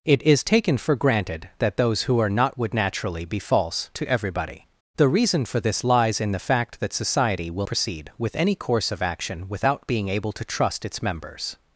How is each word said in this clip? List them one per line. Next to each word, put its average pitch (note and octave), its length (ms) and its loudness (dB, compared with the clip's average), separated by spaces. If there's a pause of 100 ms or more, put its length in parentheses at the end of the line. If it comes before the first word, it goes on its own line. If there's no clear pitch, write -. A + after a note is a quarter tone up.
It C#3+ 200 4
is D3 200 6
taken G3+ 360 2
for D3+ 160 2
granted A2 540 0 (100)
that - 180 0
those A#2 260 2
who B2 140 2
are A2 120 4
not A#2 280 2
would A#2 160 -2
naturally F#2+ 500 -2
be E2+ 140 -6
false F#2 560 0
to - 140 -6
everybody. F#2+ 600 -4 (280)
The C#3+ 140 6
reason E3+ 340 2
for A#2 160 -2
this - 240 -2
lies A#2+ 380 4
in G#2 100 0
the F#2 80 -2
fact - 400 -2
that G2+ 140 -4
society G2+ 560 -2
will G2 180 -4
proceed E2+ 540 -6
with A2+ 180 -2
any F#3+ 180 2
course - 380 -2
of F#2 100 -4
action F2+ 460 -4
without C3 400 -2
being G#2 220 0
able G#2 240 -2
to - 100 -8
trust - 400 -2
its - 180 -8
members. - 540 -6 (200)